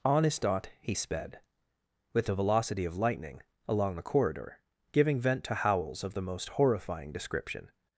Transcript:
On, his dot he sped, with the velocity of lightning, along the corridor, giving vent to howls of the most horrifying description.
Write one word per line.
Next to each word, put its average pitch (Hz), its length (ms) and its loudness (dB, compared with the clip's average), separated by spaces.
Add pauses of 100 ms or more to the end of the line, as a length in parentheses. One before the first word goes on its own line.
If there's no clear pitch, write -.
On, 147 200 6
his 156 160 2
dot 98 300 0 (120)
he 104 140 -2
sped, - 460 -6 (760)
with 117 140 2
the 101 80 0
velocity 101 500 2
of 85 120 -4
lightning, 95 440 -2 (260)
along 101 280 0
the 82 60 -8
corridor, - 600 -2 (320)
giving 147 260 4
vent 127 260 0
to 117 100 -2
howls 90 480 0
of 95 100 -6
the 98 80 -4
most 90 280 -6
horrifying 90 600 2
description. - 600 -6 (260)